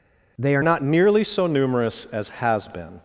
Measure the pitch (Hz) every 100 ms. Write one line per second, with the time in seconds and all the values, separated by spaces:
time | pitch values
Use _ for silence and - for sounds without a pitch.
0 | _ _ _ - 135 139 156 165 139 160
1 | 196 214 208 - 180 143 135 123 113 -
2 | - 110 104 - 120 110 - 90 82 92